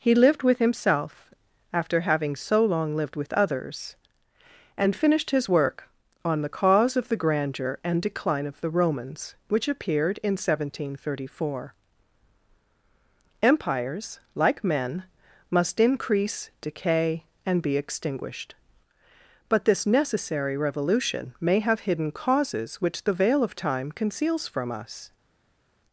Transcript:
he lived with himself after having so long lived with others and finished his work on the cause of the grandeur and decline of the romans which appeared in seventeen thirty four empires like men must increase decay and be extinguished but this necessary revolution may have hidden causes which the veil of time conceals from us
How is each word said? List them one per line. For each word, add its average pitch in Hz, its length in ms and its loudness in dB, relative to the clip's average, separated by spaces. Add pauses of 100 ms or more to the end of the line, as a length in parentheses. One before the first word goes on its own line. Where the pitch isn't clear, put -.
he 233 140 4
lived 262 260 6
with 254 160 4
himself 175 720 0 (400)
after 170 300 0
having 156 340 0
so 214 300 2
long 160 300 -2
lived 151 200 -4
with 143 180 -6
others - 640 -4 (760)
and 196 200 2
finished 302 340 2
his 262 180 0
work 165 440 2 (340)
on 156 180 -2
the 147 140 -6
cause 208 460 4
of 240 100 -2
the 233 80 0
grandeur 143 680 -2
and 170 200 0
decline 147 440 -2
of 143 140 -10
the 165 80 -4
romans 156 680 -2 (120)
which 226 220 0
appeared 170 520 -2
in 202 140 0
seventeen 147 600 -4
thirty 139 420 -8
four 139 360 -6 (1700)
empires 170 760 0 (140)
like 190 320 2
men 147 400 -2 (440)
must 175 300 0
increase 220 720 0 (100)
decay 160 640 -2 (220)
and 180 160 2
be 139 160 0
extinguished - 800 -8 (920)
but 214 160 2
this 202 220 2
necessary 170 720 0
revolution 143 840 -2
may 180 200 2
have 220 280 0
hidden 156 240 0
causes 254 720 -2
which 175 240 -2
the 202 80 0
veil 226 280 2
of 214 140 -2
time 139 380 -2
conceals 302 520 -2
from 123 280 -4
us - 380 -12 (800)